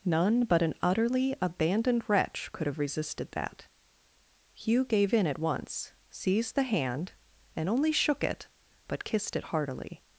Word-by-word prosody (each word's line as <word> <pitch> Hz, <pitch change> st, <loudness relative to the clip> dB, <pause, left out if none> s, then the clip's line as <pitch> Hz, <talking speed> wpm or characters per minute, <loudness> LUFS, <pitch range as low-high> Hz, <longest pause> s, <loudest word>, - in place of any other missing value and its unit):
None 190 Hz, +8 st, +3 dB
but 175 Hz, -6 st, +4 dB
an 165 Hz, -2 st, +2 dB
utterly 245 Hz, +8 st, +2 dB
abandoned 195 Hz, +8 st, +1 dB
wretch 205 Hz, -3 st, +1 dB
could 155 Hz, -, -4 dB
have 145 Hz, +1 st, -3 dB
resisted 145 Hz, +1 st, -3 dB
that. -, -, -6 dB, 0.9 s
Hugh 240 Hz, +3 st, +1 dB
gave 205 Hz, -4 st, +2 dB
in 215 Hz, -7 st, +5 dB
at 140 Hz, -, -2 dB
once 160 Hz, -1 st, -3 dB, 0.2 s
seized 220 Hz, +5 st, -1 dB
the 275 Hz, -, +4 dB
hand, 165 Hz, -, -1 dB, 0.4 s
and 160 Hz, +3 st, -2 dB
only 280 Hz, +8 st, +3 dB
shook 300 Hz, -2 st, +2 dB
it, -, -, -2 dB, 0.4 s
but -, -, -5 dB
kissed 210 Hz, -2 st, -2 dB
it -, -, -2 dB
heartily. 150 Hz, -5 st, -4 dB
200 Hz, 155 wpm, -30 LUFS, 160-235 Hz, 0.9 s, in